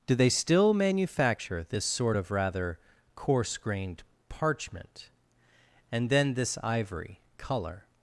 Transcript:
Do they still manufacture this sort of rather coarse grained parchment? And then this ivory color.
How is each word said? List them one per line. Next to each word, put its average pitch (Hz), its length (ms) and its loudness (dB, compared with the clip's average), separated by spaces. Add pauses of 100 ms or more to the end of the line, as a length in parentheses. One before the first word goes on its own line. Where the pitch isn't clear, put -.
Do 131 80 4
they 127 140 6
still 190 440 4
manufacture 180 960 0
this 104 160 -4
sort 113 320 0
of 98 160 -2
rather 92 480 -2 (360)
coarse 127 420 0
grained 95 460 -6 (260)
parchment? - 800 -6 (840)
And 117 180 -2
then 139 260 2
this 127 280 -2
ivory 98 580 -4 (160)
color. 90 480 -6 (180)